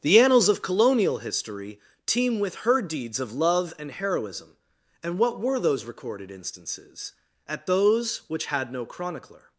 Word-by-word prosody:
The 185 +10 +9
annals 250 -3 +7
of 210 - +2
colonial 220 +4 +3
history 105 -1 -5 0.3
teem 245 -2 +2
with 200 -3 -2
her 250 +4 +3
deeds 135 - -5
of 125 -4 -5
love 170 +4 +1
and 150 -1 -10
heroism, 155 - -4 0.5
and 170 +2 -4
what 235 +1 +2
were 260 +3 0
those 140 - 0
recorded 100 -4 -10
instances 95 -4 -9 0.3
at - - -7
those 210 +5 +2
which 160 0 -4
had 130 -4 -2
no 125 -2 -6
chronicler? 180 +4 -9
180 Hz, 155 wpm, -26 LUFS, -, 0.5 s, The